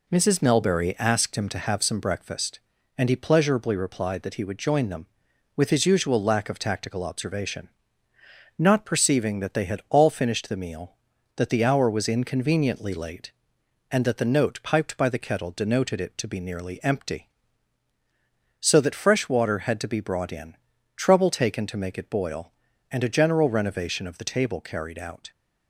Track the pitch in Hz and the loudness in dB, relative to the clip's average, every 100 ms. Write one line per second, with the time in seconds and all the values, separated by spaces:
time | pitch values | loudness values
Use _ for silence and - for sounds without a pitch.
0 | _ 175 208 185 131 117 101 85 87 - | _ 2 2 4 4 4 4 0 0 0
1 | 110 117 - - 98 98 - 104 - 107 | 0 0 0 -4 -4 -4 -4 -2 -2 -2
2 | 101 85 - - - - _ _ _ - | -2 -4 -6 -8 -8 -10 _ _ _ -2
3 | 123 127 - 160 147 127 117 98 95 - | 0 0 4 4 4 0 0 -2 -4 -4
4 | 92 92 98 - 98 98 151 147 113 82 | -4 -4 -6 -6 -8 -4 0 0 0 -6
5 | - _ _ _ _ - 139 147 180 190 | -12 _ _ _ _ 0 2 4 4 2
6 | 143 120 101 107 98 98 113 92 98 92 | 2 2 2 0 -2 -6 -4 -4 -6 -6
7 | 85 80 95 101 98 87 85 _ _ _ | -6 -6 -8 -6 -6 -8 -14 _ _ _
8 | _ _ - - - - 170 214 - - | _ _ -20 -20 -18 2 4 4 0 0
9 | - 135 107 101 95 113 92 104 _ 143 | 2 2 2 -2 -2 -2 -4 -6 _ 6
10 | 156 - 120 110 - 98 90 80 90 _ | 6 4 -2 -2 -4 -6 -6 -10 -14 _
11 | _ _ _ - 123 120 117 139 123 107 | _ _ _ -4 0 2 2 4 2 0
12 | 104 117 123 131 127 165 139 - 101 87 | 0 -2 -2 -2 0 2 0 -2 -6 -6
13 | 82 82 - _ _ _ _ _ _ 131 | -8 -12 -18 _ _ _ _ _ _ 0
14 | 123 113 117 143 120 - - 156 151 - | 0 0 2 2 2 -2 0 0 0 -2
15 | 131 120 - 101 90 - 104 123 127 - | 0 0 -4 -6 -6 -4 0 0 0 -4
16 | 90 - 107 98 90 87 90 92 139 139 | -6 -8 -8 -8 -6 -8 -8 -4 -2 -2
17 | - 78 _ _ _ _ _ _ _ _ | -4 -10 _ _ _ _ _ _ _ _
18 | _ _ _ _ _ _ - 156 131 - | _ _ _ _ _ _ 4 4 4 0
19 | 196 208 - 123 113 104 - 107 107 110 | 2 2 2 0 2 0 -2 -4 -2 -4
20 | 101 92 90 78 80 - _ _ _ - | -2 -4 -4 -8 -14 -20 _ _ _ -2
21 | - 185 185 - 113 - 104 107 95 92 | 4 6 6 2 0 0 -6 -4 -6 -8
22 | - 107 87 76 82 _ _ _ _ 131 | -4 -4 -4 -6 -12 _ _ _ _ -2
23 | 120 151 156 160 147 110 101 92 87 - | 0 2 4 4 2 2 0 -4 -6 -6
24 | 92 85 110 127 127 87 - 87 80 85 | -8 -8 -6 -2 -2 -4 -6 -8 -8 -10
25 | 87 80 - _ _ _ | -12 -14 -20 _ _ _